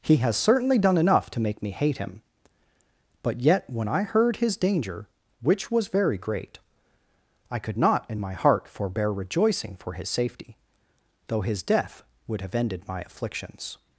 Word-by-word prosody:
He 155 - +6
has 115 -4 +1
certainly 255 +2 +5
done 190 -2 +5
enough 175 +4 +4
to 120 - -5
make 105 -1 -2
me 105 - -4
hate 145 +7 -1
him; 100 +2 -8 1.0
but 120 - -3
yet, 165 +8 +4
when 115 -3 -4
I 195 - +1
heard 225 +2 +3
his 230 -4 +1
danger, 125 - -1 0.3
which 185 - +2
was 230 -3 +1
very 195 - +2
great, 100 +2 -6 0.9
I - - -3
could - - -7
not - - +3
in 105 -1 -6
my 95 -2 -5
heart 95 - +3
forbear 105 +2 -2
rejoicing 100 - 0
for 90 - -9
his 95 +3 -7
safety; 120 +2 -3 0.7
though 110 -2 -1
his 100 -2 -2
death - - 0 0.2
would 110 -3 -4
have 95 +2 -8
ended 105 -6 -2
my 95 -2 -6
afflictions. - - -8
115 Hz, 170 wpm, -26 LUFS, -, 1.0 s, He